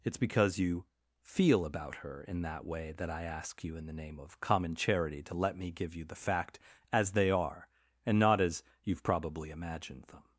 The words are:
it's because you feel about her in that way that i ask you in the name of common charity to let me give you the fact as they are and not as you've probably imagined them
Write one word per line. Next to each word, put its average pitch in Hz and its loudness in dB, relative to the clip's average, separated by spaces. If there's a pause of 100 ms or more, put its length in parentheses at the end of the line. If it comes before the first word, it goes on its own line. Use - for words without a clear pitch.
it's - -4
because 104 2
you 90 0 (360)
feel 127 4
about 73 -6
her 71 -10
in 87 -4
that 80 -6
way 80 -6
that 82 -4
i 80 -4
ask 80 -8
you 80 -6
in 80 -8
the 78 -8
name 78 -10
of - -16
common 90 2
charity 80 0
to - -10
let 92 0
me 90 -8
give 85 -6
you 82 -8
the 78 -12
fact - -4 (320)
as 104 2
they 98 4
are 87 0 (360)
and 107 4
not 107 6
as 87 0 (200)
you've 92 -2
probably 78 0
imagined 80 -8
them - -20 (140)